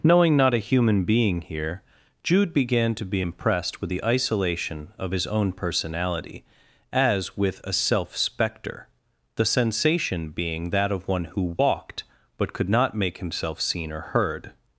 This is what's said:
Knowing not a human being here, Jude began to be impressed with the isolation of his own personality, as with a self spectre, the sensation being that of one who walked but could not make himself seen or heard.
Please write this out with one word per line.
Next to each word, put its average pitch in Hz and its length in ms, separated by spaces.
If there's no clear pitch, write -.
Knowing 170 320
not 131 180
a 117 60
human 110 440
being 101 380
here, 80 420
Jude 180 300
began 117 420
to 107 100
be 95 160
impressed 90 640
with 87 100
the 87 140
isolation 92 960
of 92 120
his 92 160
own 104 260
personality, 85 920
as 117 440
with 98 260
a 95 100
self - 420
spectre, - 720
the 113 80
sensation 113 840
being 85 420
that 98 200
of 95 160
one 90 180
who 87 320
walked - 460
but - 160
could 92 160
not 117 280
make 95 220
himself 82 420
seen 80 320
or 78 80
heard. 80 520